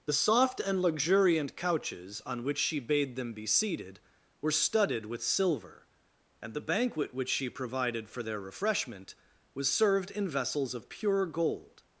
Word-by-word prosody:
The 150 - -1
soft 245 - +4
and 195 -1 0
luxuriant 165 -2 +3
couches 110 - -3
on 120 -1 -5
which 145 +2 -2
she 150 +1 +1
bade 140 0 0
them 125 -3 -5
be 110 0 -10
seated 110 - +1 0.4
were 155 - 0
studded 155 - +3
with 115 +2 -7
silver, 155 - 0 0.5
and 110 +1 -9
the 150 - -4
banquet 165 - -1
which 130 0 -3
she 130 -2 0
provided 120 -3 -3
for 120 +1 -7
their 110 -2 -5
refreshment 120 - -3 0.4
was 140 0 +1
served 195 -4 +3
in 200 -1 -3
vessels 140 -3 -1
of 120 - -9
pure 195 -1 0
gold. 165 -1 -3
145 Hz, 160 wpm, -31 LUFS, 120-190 Hz, 0.5 s, soft